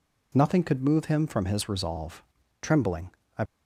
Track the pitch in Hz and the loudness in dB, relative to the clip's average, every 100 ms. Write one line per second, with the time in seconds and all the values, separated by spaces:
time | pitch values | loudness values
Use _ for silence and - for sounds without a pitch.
0 | _ _ _ 131 147 185 170 135 135 156 | _ _ _ 2 4 2 0 0 2 0
1 | 151 151 156 113 95 104 - 95 87 80 | 2 0 0 -2 0 -2 -2 -4 -4 -6
2 | 78 - _ _ _ _ - 156 98 85 | -8 -12 _ _ _ _ 0 2 2 -2
3 | 90 _ _ - 110 _ | -8 _ _ -6 -6 _